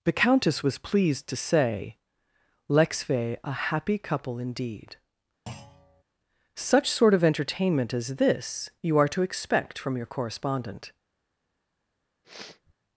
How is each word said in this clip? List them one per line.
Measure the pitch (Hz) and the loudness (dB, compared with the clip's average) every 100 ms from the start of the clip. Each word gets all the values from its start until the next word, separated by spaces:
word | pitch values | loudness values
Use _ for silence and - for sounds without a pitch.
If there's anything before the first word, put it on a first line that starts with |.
The | - | 0
countess | - 233 262 175 - | 2 4 4 4 2
was | 139 - | 0 -2
pleased | - 202 180 135 - | 0 2 2 0 -4
to | |
say, | 127 - 165 123 104 110 - _ _ _ _ _ _ - | -8 2 2 4 0 -8 -14 _ _ _ _ _ _ 2
"Lexve | 147 160 - - 127 117 117 | 4 4 0 -2 -2 -2 -6
a | 147 | -6
happy | 131 - 156 - 208 | -4 -2 -2 -2 -4
couple | - 143 - 120 | -2 -4 -4 -6
indeed!" | 123 120 120 107 - - _ _ _ _ - - - - _ _ _ _ _ _ _ - | -6 -4 -6 -8 -14 -20 _ _ _ _ -16 -16 -20 -20 _ _ _ _ _ _ _ -12
Such | - - - | 2 2 2
sort | - 220 | 4 6
of | 190 | 6
entertainment | 160 156 135 - 190 147 117 | 4 2 -4 -2 0 2 0
as | 123 120 135 | -4 -4 0
this | 262 - - - - _ | 0 0 -6 -12 -14 _
you | 170 151 | 0 2
are | 143 | 2
to | - | 2
expect | 185 - - 190 - - | -4 -4 -2 -2 -2 -8
from | 139 127 | -6 -6
your | 117 | -6
correspondent. | - 117 - 139 135 113 101 - _ _ _ _ _ _ _ _ _ _ _ _ _ _ - - - _ _ _ | -6 -6 -4 -4 -4 -6 -12 -16 _ _ _ _ _ _ _ _ _ _ _ _ _ _ -18 -18 -20 _ _ _